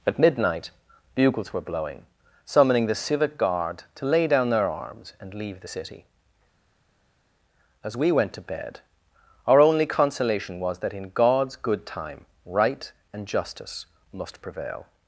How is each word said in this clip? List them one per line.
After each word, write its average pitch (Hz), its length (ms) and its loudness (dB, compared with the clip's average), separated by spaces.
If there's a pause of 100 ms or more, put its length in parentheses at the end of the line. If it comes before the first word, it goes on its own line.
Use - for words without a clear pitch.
At 104 100 -2
midnight 110 540 2 (420)
bugles 131 400 0
were 87 140 -6
blowing, 78 380 -6 (380)
summoning 127 440 4
the 107 80 0
civic 147 420 -2
guard 90 460 -2 (120)
to - 100 -8
lay 160 200 2
down 135 240 2
their 107 180 2
arms - 520 -8
and 95 140 -14
leave 104 280 -10
the - 80 -14
city... - 380 -12 (1800)
As 107 140 -8
we 151 160 2
went 117 220 2
to 104 80 -12
bed - 400 -10 (680)
our 135 140 8
only 156 240 6
consolation 120 760 -2
was 90 200 -4
that 98 140 -6
in 95 220 -10
God's 131 400 2
good - 300 -2
time 82 400 -10 (200)
right 110 460 0 (220)
and 104 120 -8
justice - 600 -6 (260)
must 92 300 -10
prevail.' 85 480 -10 (200)